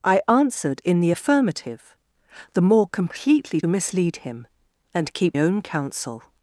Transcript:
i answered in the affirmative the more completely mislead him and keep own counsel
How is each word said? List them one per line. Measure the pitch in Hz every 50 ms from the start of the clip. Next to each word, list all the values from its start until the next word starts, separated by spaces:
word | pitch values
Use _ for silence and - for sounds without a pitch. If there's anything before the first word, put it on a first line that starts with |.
| -
i | 190 190 196 -
answered | - 233 262 294 262 - - - 143 135 - _
in | 180 180 175
the | 175 170
affirmative | 170 - - - 285 285 262 196 156 - - 123 117 110 _ _ _ _ _ _ _ _ _ _ - - - _
the | _ 185
more | 175 190 220 220 208
completely | - - - 180 170 - - - 277 302 294 - - - 156 151
mislead | 165 180 196 - - - 180 180 170 -
him | - - 131 117 120 117 _ _ _ _ _ _ _ _ _ _
and | 175 160 - _
keep | - 180 175 -
own | 143 151 170 190 208
counsel | 202 - - 151 139 135 - - - 135 117 113 - _ _ _